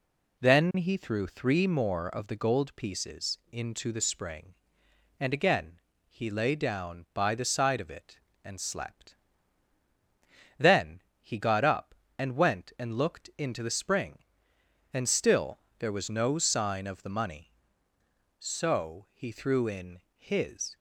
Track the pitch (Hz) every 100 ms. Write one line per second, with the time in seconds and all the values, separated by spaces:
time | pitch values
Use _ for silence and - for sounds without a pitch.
0 | _ _ _ _ 127 139 175 185 175 190
1 | - 107 95 - 123 156 190 156 107 87
2 | 87 113 107 107 113 127 139 - 107 92
3 | - 76 - - _ 117 117 113 120 110
4 | - - 90 78 92 - _ _ _ _
5 | _ _ 135 139 190 123 80 85 _ _
6 | _ - 113 104 117 151 143 101 87 87
7 | 87 - 101 117 123 - 135 127 87 78
8 | _ - _ _ - 95 - 87 - _
9 | - _ _ _ _ _ _ _ _ _
10 | _ _ _ - - - 151 180 80 87
11 | _ _ - 110 113 107 143 127 - _
12 | _ - 135 123 170 151 - - 120 113
13 | 156 - - - 139 117 117 - - 190
14 | 92 - _ _ _ _ _ _ _ 135
15 | 123 - 233 160 69 - _ _ 113 101
16 | 95 110 120 156 - 123 104 95 98 95
17 | 98 98 87 73 80 _ _ _ _ _
18 | _ _ _ _ - - 165 123 80 85
19 | 104 _ 123 - 139 135 113 98 90 90
20 | _ _ - 202 95 - - -